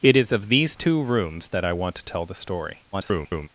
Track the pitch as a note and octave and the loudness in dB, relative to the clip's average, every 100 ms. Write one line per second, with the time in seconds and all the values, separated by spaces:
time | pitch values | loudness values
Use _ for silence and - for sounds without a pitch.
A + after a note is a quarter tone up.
0 | C#3 C3 A#2 A2+ G#2 B2+ D#3 - E3+ D#3+ | 8 6 4 0 2 2 2 0 0 0
1 | B2+ A#2+ E2+ E2 - F#2+ F2 F2 F2+ - | 2 0 0 -6 -6 -2 -2 -2 -2 -6
2 | - F2 E2+ F#2 - F2+ D#2 D2+ _ G2 | -8 -8 -6 -10 -8 -8 -8 -12 _ -10
3 | - F2+ D2 E2 D2 | -4 -4 -2 -8 -6